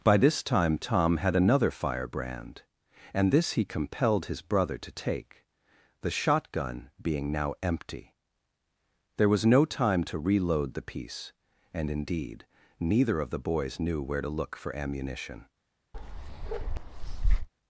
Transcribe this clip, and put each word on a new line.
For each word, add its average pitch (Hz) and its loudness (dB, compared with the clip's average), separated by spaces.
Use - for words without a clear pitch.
By 104 6
this 135 4
time 85 2
Tom 85 2
had 87 0
another 104 4
firebrand, 64 -6
and 98 4
this 160 2
he 110 0
compelled 101 -2
his 80 -6
brother 85 -2
to - -16
take, - -8
the 90 -2
shotgun 67 -4
being 71 -2
now 73 -2
empty. 85 -6
There 107 6
was 101 4
no 127 6
time 98 2
to - -6
reload 82 0
the - -10
piece, - -12
and 78 -4
indeed, 73 -4
neither 101 2
of 71 -4
the 76 -4
boys 71 -2
knew 82 -2
where 69 -4
to 69 -6
look 76 -6
for - -10
ammunition. 67 -8